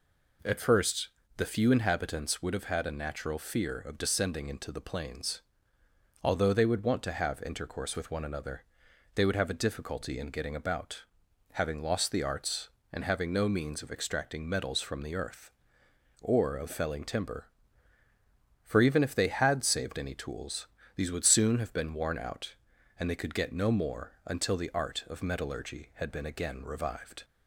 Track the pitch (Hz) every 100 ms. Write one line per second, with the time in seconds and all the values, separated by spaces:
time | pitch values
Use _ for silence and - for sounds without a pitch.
0 | _ _ _ _ 101 104 - 110 - -
1 | - _ _ - - - 113 127 104 87
2 | 85 80 73 - 90 95 - 87 82 73
3 | 76 - 78 78 - 123 95 64 - 76
4 | 85 - 95 78 71 69 - 71 - 92
5 | 71 55 - - _ _ _ _ _ _
6 | _ _ 87 90 98 101 113 117 113 127
7 | 95 87 80 - - - 80 - 67 -
8 | - 80 76 71 69 65 _ _ - _
9 | _ - 98 98 95 - 110 - - 71
10 | - 64 71 78 73 76 90 80 - -
11 | - _ _ _ _ - 80 76 78 92
12 | - 95 69 71 - - - _ _ -
13 | 95 92 87 95 104 95 76 76 71 73
14 | - 76 - 78 80 95 64 67 - 71
15 | 76 90 - - - _ _ _ _ _
16 | _ _ - 120 76 67 80 - 80 71
17 | 73 117 95 62 - _ _ _ _ _
18 | _ _ _ _ _ _ - 110 127 147
19 | 135 - 92 - 135 139 - - 64 -
20 | 69 - - 62 73 - - _ - -
21 | 90 85 - - 110 117 110 - 78 78
22 | 80 64 60 - - - _ _ _ -
23 | 87 85 76 85 82 82 104 110 76 58
24 | - - - 90 - 92 85 87 73 -
25 | - 82 92 90 71 65 - - - -
26 | 80 76 76 - 82 67 67 78 76 -
27 | - - - _